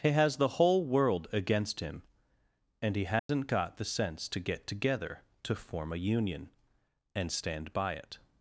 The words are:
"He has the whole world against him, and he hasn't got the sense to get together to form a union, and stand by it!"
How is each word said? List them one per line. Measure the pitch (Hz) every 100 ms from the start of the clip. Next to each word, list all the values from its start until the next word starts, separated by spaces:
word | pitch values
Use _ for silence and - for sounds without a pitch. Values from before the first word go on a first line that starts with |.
"He | 156
has | 147 151 139
the | 139 -
whole | 175 185
world | 151 135 131 90 -
against | 107 92 107 104 -
him, | 78 73 - _ _ _ _ _ _ _
and | 110
he | 101
hasn't | 92 110 - 147
got | 135 110 85 -
the |
sense | - - 98 80 -
to | 98
get | 90 87
together | - 101 135 131 78 76 _ _
to | - 110
form | - 85 80
a | 85
union, | 95 117 104 76 90 _ _ _ _ _ _
and | 104 87
stand | - 90 78 80
by | 101 95
it!" | 76 - - _ _